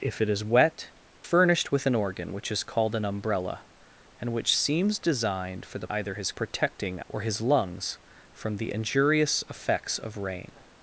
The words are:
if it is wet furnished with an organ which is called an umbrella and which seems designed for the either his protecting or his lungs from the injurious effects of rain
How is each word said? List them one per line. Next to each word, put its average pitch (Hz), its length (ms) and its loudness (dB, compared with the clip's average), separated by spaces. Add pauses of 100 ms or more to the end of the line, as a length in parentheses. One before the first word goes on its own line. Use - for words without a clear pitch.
if - 180 -2
it 107 100 2
is 104 140 0
wet 120 440 4 (340)
furnished 175 500 4
with 139 160 0
an 127 80 4
organ 92 380 -2
which - 180 -6
is 104 120 -2
called 110 320 0
an 107 100 0
umbrella 101 560 -2 (580)
and 117 140 -4
which 113 240 0
seems 185 420 2
designed 98 640 0
for - 140 -10
the 104 80 -6
either 101 280 -4
his 101 200 -6
protecting 98 720 -2
or 107 140 -6
his 104 180 -2
lungs 107 580 0 (380)
from 107 220 -4
the - 140 -2
injurious 143 760 2
effects - 480 -2
of 110 200 -8
rain 95 340 -6 (300)